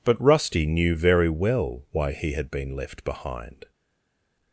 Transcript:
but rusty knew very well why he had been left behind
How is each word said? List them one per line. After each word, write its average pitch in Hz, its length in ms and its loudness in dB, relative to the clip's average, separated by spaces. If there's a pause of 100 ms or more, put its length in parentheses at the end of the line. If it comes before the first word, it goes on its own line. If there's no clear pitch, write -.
but 117 160 2
rusty 131 460 4
knew 85 300 2
very 85 340 4
well 80 600 -4
why 73 220 -2
he 76 200 -6
had 71 160 -6
been 67 260 -8
left - 280 -12
behind 62 640 -10 (840)